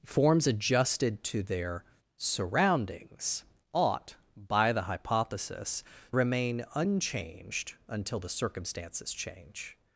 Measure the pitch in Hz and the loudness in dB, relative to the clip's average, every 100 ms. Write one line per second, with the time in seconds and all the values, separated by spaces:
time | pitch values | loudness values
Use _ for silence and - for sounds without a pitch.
0 | - - 147 165 147 107 - 127 131 - | 0 4 6 6 4 2 2 4 4 2
1 | 123 104 - 113 92 92 87 87 - _ | 0 0 -4 -4 -2 -2 -2 -6 -10 _
2 | _ _ - - 90 113 196 160 101 - | _ _ -2 0 0 4 4 4 0 -6
3 | - - - - - _ _ 160 147 - | -12 -6 -4 -4 -6 _ _ 2 2 2
4 | - - _ - 104 104 110 110 92 90 | -6 -20 _ -20 0 4 4 2 -2 -6
5 | - 113 113 104 - 90 107 - - - | 0 0 2 -4 -6 -6 -4 -6 -8 -20
6 | - 127 123 127 123 120 117 143 180 196 | -2 2 2 2 0 -2 -4 -2 0 0
7 | - 113 82 82 - - - - - 107 | 0 -4 -6 -12 -8 -8 -8 -16 -8 -6
8 | 98 110 90 - 113 - 90 - 85 - | -4 -4 -4 -2 -2 -4 -6 -8 -8 -6
9 | - - - 90 73 - - - _ | -6 -6 -8 -10 -16 -14 -14 -18 _